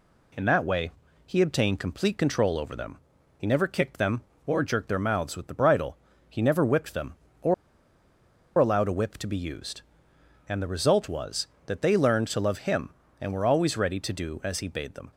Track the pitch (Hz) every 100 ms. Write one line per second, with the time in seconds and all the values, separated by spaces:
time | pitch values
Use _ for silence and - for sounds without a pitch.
0 | _ _ _ - 101 165 90 90 85 -
1 | _ _ - 180 175 - 107 95 92 -
2 | 202 202 147 - 101 80 76 62 57 -
3 | _ _ _ _ 101 139 185 - 147 -
4 | 101 120 - _ - 170 147 113 - 95
5 | 107 104 80 90 - - 139 120 69 -
6 | _ _ _ - 120 156 127 156 - 82
7 | 69 - _ _ 156 180 _ _ _ _
8 | _ _ _ _ _ 175 120 104 101 90
9 | 110 - 104 98 85 65 - - _ _
10 | _ _ _ _ - 101 95 90 139 202
11 | - 78 57 - - _ - 98 165 202
12 | 131 113 110 - 101 98 - 151 67 _
13 | _ _ 101 95 107 147 170 113 95 95
14 | - 92 82 78 98 92 95 80 71 -
15 | -